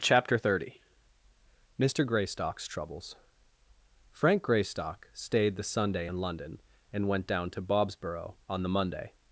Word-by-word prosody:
CHAPTER 125 -2 +6
thirty 100 -4 0 1.0
Mister 135 +3 +3
Greystock's 110 -6 -1
Troubles - - -9 1.0
Frank 185 +6 +5
Greystock 110 -6 0
stayed 105 -4 +1
the 105 - -4
Sunday 100 -6 0
in 90 +1 -5
London 90 -3 -6 0.3
and 100 -1 -1
went 95 -2 0
down 90 -4 -1
to 95 - -6
Bobsborough 100 -3 -1 0.2
on 95 -1 -2
the 90 - -2
Monday. 95 -1 -1
100 Hz, 130 wpm, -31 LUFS, 95-115 Hz, 1.0 s, CHAPTER